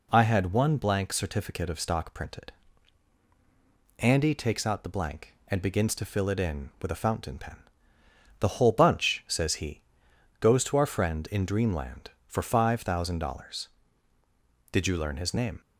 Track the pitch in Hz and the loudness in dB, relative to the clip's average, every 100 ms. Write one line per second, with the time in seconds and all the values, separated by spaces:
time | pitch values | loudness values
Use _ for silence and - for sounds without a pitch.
0 | _ 117 110 110 92 104 147 147 104 98 | _ 4 6 4 2 2 2 2 2 0
1 | 95 - 101 107 - - 85 82 - 85 | 0 -4 -2 -4 -4 -6 -4 -4 -2 -2
2 | - - 78 - - _ _ _ _ _ | -4 -10 -10 -10 -18 _ _ _ _ _
3 | _ _ _ _ _ _ _ _ _ - | _ _ _ _ _ _ _ _ _ 0
4 | 117 135 151 147 117 104 110 101 - 98 | 4 4 4 0 -2 -2 -2 -4 -4 -4
5 | 78 76 - _ - 98 95 101 107 - | -4 -6 -16 _ -4 -2 0 0 0 -2
6 | 107 104 98 98 87 73 69 _ 87 82 | -4 -2 0 0 -2 -4 -8 _ -6 -2
7 | 113 110 - - - - - _ _ _ | -2 -2 -8 -12 -14 -16 -20 _ _ _
8 | _ _ - _ 104 - 120 - 165 - | _ _ -20 _ -4 4 2 6 4 6
9 | - - - - 80 - 76 - _ _ | -2 -2 -6 -4 -2 -2 -6 -10 _ _
10 | _ _ _ _ 110 127 - 143 143 - | _ _ _ _ 4 4 4 0 0 0
11 | 87 80 78 101 90 101 117 82 62 - | -2 -2 -2 -2 0 2 2 0 -6 -12
12 | - _ _ - - 120 113 117 - 87 | -18 _ _ -6 0 2 2 0 -2 -2
13 | 87 85 76 - - - - _ _ _ | -2 -4 -4 -8 -12 -14 -14 _ _ _
14 | _ _ _ _ _ _ _ 98 90 85 | _ _ _ _ _ _ _ -2 0 -2
15 | 76 73 90 113 123 73 _ | -2 -4 -4 -4 -4 -6 _